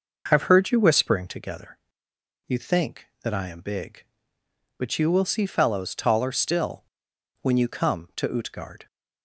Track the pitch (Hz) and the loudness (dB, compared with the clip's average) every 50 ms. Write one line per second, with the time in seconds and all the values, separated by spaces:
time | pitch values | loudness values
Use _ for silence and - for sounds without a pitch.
0 | _ _ _ _ _ - 156 143 - - 180 185 190 - 247 233 220 170 - - | _ _ _ _ _ 2 2 2 6 6 6 6 6 4 0 4 4 6 4 4
1 | - - 113 92 90 90 - - - 95 85 82 - - - _ _ _ _ _ | 2 2 0 -2 -2 -8 -10 -10 -8 -8 -10 -10 -12 -18 -20 _ _ _ _ _
2 | _ _ _ _ _ _ _ _ _ - 131 120 - - 180 180 160 - - - | _ _ _ _ _ _ _ _ _ -4 -4 -4 0 0 0 0 0 -2 -8 -16
3 | - _ _ _ _ 117 104 98 95 92 85 87 92 101 104 95 85 - - - | -20 _ _ _ _ -4 -2 -2 -4 -6 -10 -8 -6 -4 -4 -4 -6 -8 -14 -20
4 | _ _ _ _ _ _ _ _ _ _ _ _ _ _ _ _ 127 - - - | _ _ _ _ _ _ _ _ _ _ _ _ _ _ _ _ -6 -6 -2 -2
5 | 156 160 175 185 190 - - - 208 185 - - 156 120 107 95 92 - - - | 0 2 2 0 0 0 -2 -2 -4 -2 2 2 2 2 2 -2 -4 -6 -10 -2
6 | - 123 110 110 123 131 120 - - - 170 175 143 92 - - _ _ _ _ | 2 2 2 2 0 -2 -4 -4 -4 -2 -2 -2 -2 -4 -6 -12 _ _ _ _
7 | _ _ _ _ _ _ _ _ - 135 127 123 123 117 - - 170 160 104 85 | _ _ _ _ _ _ _ _ 0 2 2 2 2 0 0 -2 0 0 0 -2
8 | 82 _ _ - - 123 - 120 113 - - - 78 - - - - _ _ _ | -8 _ _ -6 -4 -2 -2 -4 -6 -6 -10 -10 -12 -12 -14 -18 -20 _ _ _
9 | _ _ _ _ | _ _ _ _